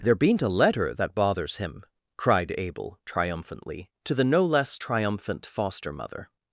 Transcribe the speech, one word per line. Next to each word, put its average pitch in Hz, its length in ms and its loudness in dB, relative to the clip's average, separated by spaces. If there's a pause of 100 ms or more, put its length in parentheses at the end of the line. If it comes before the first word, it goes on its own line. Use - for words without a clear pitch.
"There 113 120 6
bean't 190 260 4
a 117 80 2
letter 95 460 2
that 95 180 -2
bothers 98 440 0
him," 90 280 -8 (320)
cried 92 400 2
Abel, 92 480 -8
triumphantly, 85 880 -6 (140)
to 151 100 -2
the 131 80 4
no 147 220 4
less 147 340 0
triumphant 104 680 -2
foster 95 460 -4
mother. 67 400 -12 (220)